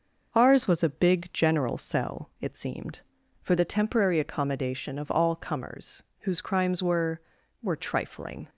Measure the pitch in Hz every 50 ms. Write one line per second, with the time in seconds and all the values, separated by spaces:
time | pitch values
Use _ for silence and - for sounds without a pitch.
0 | _ _ _ _ _ _ _ 226 240 262 277 262 - - 175 - - 151 - _
1 | 180 175 185 170 175 - - - 170 160 160 156 131 120 - - - - - 135
2 | 123 - - - 151 _ _ _ - - - - - 131 - - - - 151 -
3 | _ _ _ _ _ _ _ _ _ - 175 165 175 - - 214 208 220 - 233
4 | 202 190 175 160 143 - - - 143 139 139 131 139 127 131 - - 151 135 143
5 | 147 - - - 170 165 165 - - - 160 135 120 - 50 - - - - -
6 | _ _ _ _ - 196 180 - - - 196 190 185 185 185 170 180 175 175 170
7 | 165 165 165 165 _ _ _ _ _ _ _ _ - 208 160 - - - - 123
8 | - - - - 73 - 64 67 151 - _